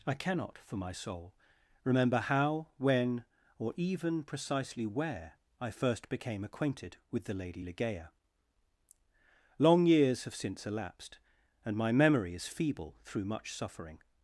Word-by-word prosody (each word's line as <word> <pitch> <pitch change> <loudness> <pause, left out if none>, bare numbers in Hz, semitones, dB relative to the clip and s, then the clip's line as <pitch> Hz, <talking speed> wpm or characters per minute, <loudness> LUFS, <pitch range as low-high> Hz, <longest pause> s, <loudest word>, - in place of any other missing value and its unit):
I 140 - 0
cannot, 180 0 -3
for 115 - -10
my 90 -1 -5
soul, 90 -2 -9 0.5
remember 125 -1 +4
how, 145 +6 +2
when, 125 -2 +3 0.4
or 115 +1 -3
even 170 -3 -1
precisely 135 -4 -4
where, 110 - -4 0.3
I - - -4
first 120 -5 -1
became 120 -6 -5
acquainted 105 - -5
with 120 - -3
the 110 - -5
lady 90 -1 -8
Ligeia. 90 -1 -5 1.5
Long 170 +5 +8
years 145 -7 +7
have - - -9
since 100 -1 -6
elapsed, 105 -3 -7 0.5
and 105 - -2
my 115 +1 +1
memory 130 - +6
is 90 - -6
feeble 135 - -4
through 100 - -5
much 110 +2 -5
suffering. 80 -1 -9
125 Hz, 140 wpm, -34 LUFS, 100-145 Hz, 1.5 s, Long